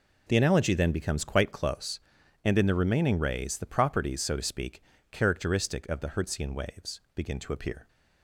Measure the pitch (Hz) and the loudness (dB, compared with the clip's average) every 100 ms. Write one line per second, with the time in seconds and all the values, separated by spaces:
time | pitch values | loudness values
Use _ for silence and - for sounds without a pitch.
0 | _ _ - 113 143 185 - 90 85 80 | _ _ 2 4 6 4 4 4 4 2
1 | - 76 - 98 78 - 71 - - - | 0 -2 2 2 2 -2 -4 -4 -8 -12
2 | _ _ _ _ 107 104 98 90 92 127 | _ _ _ _ 2 4 4 4 2 2
3 | 160 90 73 64 65 - - - 139 - | 2 2 0 -2 -6 -8 -4 0 0 0
4 | 69 65 - 69 - - 64 - _ _ | -2 -4 -4 -4 -4 -6 -10 -10 _ _
5 | _ - 107 85 85 95 - 71 - 78 | _ 0 0 0 0 -2 -2 -8 -6 -6
6 | 76 - 92 - 69 67 - - - - | -4 -4 -4 -4 -6 -6 -8 -10 -14 -14
7 | _ - - 69 - 71 - - - _ | _ -8 -6 -6 -6 -6 -6 -8 -16 _
8 | _ _ | _ _